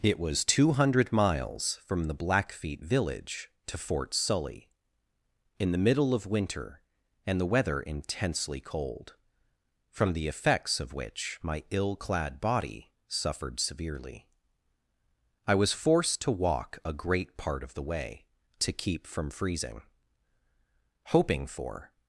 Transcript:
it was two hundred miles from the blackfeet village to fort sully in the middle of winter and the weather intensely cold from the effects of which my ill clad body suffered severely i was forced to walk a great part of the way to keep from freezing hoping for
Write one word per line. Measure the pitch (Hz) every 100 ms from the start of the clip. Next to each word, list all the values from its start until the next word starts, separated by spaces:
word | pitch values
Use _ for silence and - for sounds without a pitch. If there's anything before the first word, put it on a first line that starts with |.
it | 107 87
was | 82 73
two | - - 156
hundred | 139 139 127 120
miles | 110 101 76 58 - - -
from | - 90
the | 80
blackfeet | 71 85 95 101 - 80 71
village | 78 135 82 57 - - - _ -
to | -
fort | - 76 64
sully | - - 95 71 - _ _ _ _ _ _ _ _ _ _
in | 92
the | 87
middle | 101 135 139
of | 123
winter | 95 107 95 - 53 - _ _ _ _ -
and | 92
the |
weather | 90 123 90 69
intensely | - 73 - - 92 78 - 67
cold | - 80 67 58 69 - _ _ _ _ _ _ _
from | - 101
the | 82 76
effects | - 156 127 - -
of | 67
which | 69 55 - - -
my | 85 78 -
ill | 98 98
clad | 98 - 90 73 65
body | 107 120 71 55 - _ _
suffered | - - - 69 58
severely | - 69 82 71 65 60 _ _ _ _ _ _ _ _ _ _ _ _ -
i |
was | 98 101
forced | - 156 165 170 -
to | -
walk | 98 90 67 55 -
a | 82
great | 76 87 90 - -
part | - 69
of | 67
the | -
way | 71 82 60 - _ _ _ _
to | -
keep | - - 80 -
from | - 73
freezing | - 95 82 62 55 - _ _ _ _ _ _ _ _ _ _ _ -
hoping | 165 170 73 69
for | - 64 50 - _